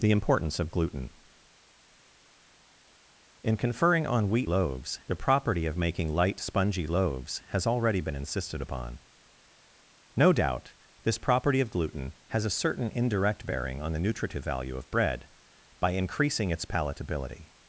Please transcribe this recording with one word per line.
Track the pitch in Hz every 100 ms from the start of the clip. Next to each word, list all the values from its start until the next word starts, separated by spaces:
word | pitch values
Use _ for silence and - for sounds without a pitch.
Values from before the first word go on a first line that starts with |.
The | 107
importance | 104 - 135 80 -
of | 80
gluten | 92 80 71 62 - - - - - _ - - - - _ _ - - - - - - - - - - -
in | 113
conferring | 110 127 113 170 165 147
on | 117 101
wheat | 117
loaves | 131 92 82 65 - - -
the | 87
property | - 135 - 87 80
of | 82
making | 85 82 80
light | 80 92 -
spongy | - 101 98 92 76
loaves | 87 90 65 71 - -
has | 95 101
already | 120 113 98
been | 80 69
insisted | 69 98 - 71
upon. | 69 65 58 60 - _ - - - - - - _ _ _ -
No | 165
doubt | 165 71 62 - - - -
this | 113 -
property | - 127 143 135
of | 120
gluten | 92 80 - 67 - -
has | 113 104
a | -
certain | 165 - 117
indirect | 123 120 101 101 104
bearing | - 65 65 67
on | 78
the | 80
nutritive | 95 117 104 -
value | 76 65 65 65
of | -
bread | 113 95 62 - - - - - -
by | 90
increasing | 92 92 - 147 - 98
its | 82
palatability. | - 87 76 71 73 76 65 - - -